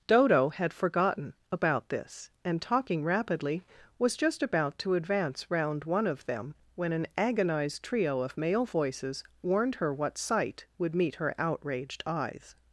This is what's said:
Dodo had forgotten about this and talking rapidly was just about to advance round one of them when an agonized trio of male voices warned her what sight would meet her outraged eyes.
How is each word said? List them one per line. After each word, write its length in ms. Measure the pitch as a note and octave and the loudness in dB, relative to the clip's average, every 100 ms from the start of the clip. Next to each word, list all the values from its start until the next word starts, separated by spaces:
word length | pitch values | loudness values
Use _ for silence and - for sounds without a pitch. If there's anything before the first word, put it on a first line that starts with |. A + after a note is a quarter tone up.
| - | 6
Dodo 420 | A3+ C4+ D3+ C#3 | 6 8 6 4
had 240 | - E3+ | 0 -4
forgotten 640 | - F3+ F3 F#3+ - C#3+ - _ | 0 0 2 2 0 -8 -12 _
about 380 | F3+ E3+ C3 _ | 0 2 0 _
this 420 | A#2+ - - - _ | -6 -6 -16 -18 _
and 160 | F3+ E3+ | -4 -2
talking 440 | - B3 C4 E3 | 0 0 0 -2
rapidly 580 | D3+ G3 A#3 E3 C#3+ E3 - - - _ | 0 0 0 -2 -2 -4 -8 -20 -20 _
was 180 | B3 - | 0 2
just 240 | D#4 - | 0 0
about 380 | C#4+ E3 C#3+ - | 0 2 0 -2
to 160 | G3 | 0
advance 560 | F3+ E3 G3+ D#3+ C3 - | 0 2 0 0 -4 -4
round 340 | E3+ D3+ D3+ | 0 0 -2
one 220 | D#3 F#3 G#3+ | -2 0 0
of 180 | C#3 | -2
them 300 | - B2 C3+ - - | -4 -6 -6 -14 -16
when 180 | - E3+ | -6 -2
an 140 | E3 D#3+ - | -2 -2 0
agonized 640 | A3+ G#3+ F3+ D#3 D3 - | 0 2 2 2 -2 -4
trio 380 | - A#3+ E3 C3 | -4 0 2 0
of 140 | C3 | -2
male 300 | - D#3+ G#3 | -2 0 0
voices 580 | B3+ E3 C#3 - C3+ C3+ - _ | 0 0 0 -2 -6 -8 -12 _
warned 320 | F3+ G3 B3 | 0 2 0
her 180 | B3 D#3+ | 0 -2
what 240 | C#3 D3 - | 0 -4 -4
sight 480 | - A3 C#3+ - - - | -2 0 0 -6 -20 -4
would 160 | E3+ | -2
meet 220 | E3+ E3 - | 2 0 0
her 180 | D3+ - | -4 0
outraged 680 | E3 D3+ C#3+ B2+ C3+ - - | -2 -2 -4 -4 -6 -8 -4
eyes. 480 | E3 A#2+ - - - _ | -2 -4 -6 -18 -20 _